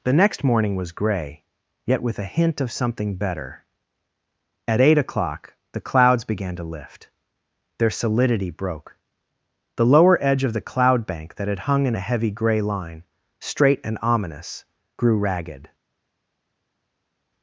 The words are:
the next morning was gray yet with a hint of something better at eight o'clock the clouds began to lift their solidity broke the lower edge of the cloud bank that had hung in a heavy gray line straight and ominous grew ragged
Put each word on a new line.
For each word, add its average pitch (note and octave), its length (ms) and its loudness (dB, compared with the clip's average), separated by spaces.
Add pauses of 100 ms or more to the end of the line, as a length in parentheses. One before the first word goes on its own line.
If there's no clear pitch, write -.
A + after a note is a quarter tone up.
the B2+ 100 0
next F#3 300 2
morning A2 320 2
was F2+ 160 -4
gray F2 520 -4 (420)
yet B2 160 0
with A#2+ 160 -4
a F#2+ 140 -8
hint E3 280 0
of B2 120 -4
something A2 460 -4
better E2 480 -6 (1000)
at A2 140 2
eight D3 160 6
o'clock F2 560 -4 (200)
the G#2+ 80 -6
clouds B2 420 4
began F#2+ 320 -4
to F2 80 -8
lift E2 460 -12 (680)
their A2+ 140 2
solidity A2 580 0
broke E2 480 -8 (760)
the A#2 100 2
lower E3 340 6
edge C#3 240 0
of A#2+ 100 -2
the A2 80 -2
cloud B2+ 440 0
bank D#2+ 300 -8
that G2 120 -4
had G2+ 220 -4
hung C#3 160 2
in B2 80 0
a G#2 80 -2
heavy A2 320 -2
gray A2 300 0
line F2 420 -6 (360)
straight - 440 0
and A2 180 -4
ominous G2 600 -4 (320)
grew A#2 220 2
ragged E2+ 520 -6 (1700)